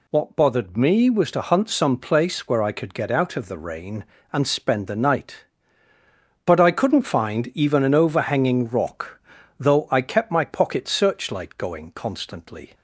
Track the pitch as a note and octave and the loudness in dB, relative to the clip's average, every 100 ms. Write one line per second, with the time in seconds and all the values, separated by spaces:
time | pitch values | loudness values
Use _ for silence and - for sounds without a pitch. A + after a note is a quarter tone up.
0 | _ D3+ D3+ - D3 A#2+ F#2 F#2+ C3+ G#3+ | _ -2 -2 2 2 2 -4 0 2 4
1 | B3 G#3+ D#3+ B2+ - F3 A3 - D3 B2 | 4 2 0 -4 4 4 4 0 0 0
2 | - D#3 F3 - - A#2 G#2+ G#2+ G2 - | 2 2 2 -4 -2 0 0 -4 -10 -6
3 | G#2 B2 F3+ - F#2+ F2+ E2+ D#2+ F#2 A2 | -2 0 0 -4 -8 -10 -8 -10 -10 -12
4 | - _ _ C#3+ C#3 - - G#2+ G2 G#2 | -12 _ _ -2 -2 -2 -2 -2 -2 -2
5 | C3+ C3+ - - _ _ _ _ _ _ | 0 0 -4 -20 _ _ _ _ _ _
6 | _ _ _ _ - F3 F3 F3 C4+ C#4+ | _ _ _ _ 2 6 4 4 2 2
7 | - C3 G#2+ G#2+ B2 - D3 C#3+ C3+ D3 | 2 -2 -2 -4 -6 -2 0 2 4 4
8 | E3 D3+ B2 C#3 C3 B2 A2+ A#2+ F2 _ | 4 0 0 0 2 0 0 -2 -4 _
9 | - - _ - _ _ C3 C#3+ - C3 | -16 -16 _ -20 _ _ 2 2 2 -2
10 | C3 A3 A3+ E3 D3 - E3 - - - | 0 -2 0 -4 -4 -2 0 0 -4 0
11 | G3 - - F#2+ F2 - F#2+ D#2+ D#2+ - | 0 0 -8 -8 -10 -10 -10 -8 -14 -10
12 | A#2 F2+ - F2 - E2 C#2 _ | -8 -8 -12 -14 -16 -18 -18 _